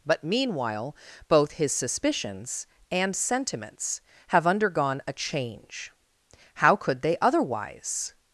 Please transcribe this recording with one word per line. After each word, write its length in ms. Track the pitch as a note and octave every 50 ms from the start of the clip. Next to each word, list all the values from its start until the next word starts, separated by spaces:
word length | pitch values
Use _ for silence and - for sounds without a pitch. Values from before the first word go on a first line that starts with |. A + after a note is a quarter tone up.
| _
But, 180 | D3 D#3+ - -
meanwhile, 720 | D#3 G#3 B3+ C4+ B3+ F#3+ C#3 B2 A2+ G#2+ G#2+ A2+ C#3+ - - - - - - -
both 260 | _ E3+ D3+ D3 D3
his 200 | - - D#3 C3+
suspicions 960 | - - - B2 - - - D4 D4 - - G#2+ G2 F#2+ G#2+ - - - - _ _ _ _ _
and 240 | F3+ F#3 F#3 G3 F#3
sentiments 840 | - - - B3 B3+ C#4 - - A#2+ G#2+ G#2+ - - - - - - _ _ - - -
have 180 | - - F3 D#3
undergone 560 | F3 F#3 G#3+ G#3+ G3 E3 E3 C#3+ C3+ C3+ C#3 -
a 80 | - C3+
change. 760 | - - - - D3 B2+ A#2 G#2 - - - - - - - _ _ _ _ _ _ _ _ - _ - _ _
How 200 | - D#3 D3+ G3
could 260 | G3+ - - C3+ B2+
they 160 | - D#3 E3+ -
otherwise? 960 | - A#3+ C#4+ E4+ B3+ C#3+ A#2 G#2+ G#2 C#2+ - - - - - - - - - _ _ _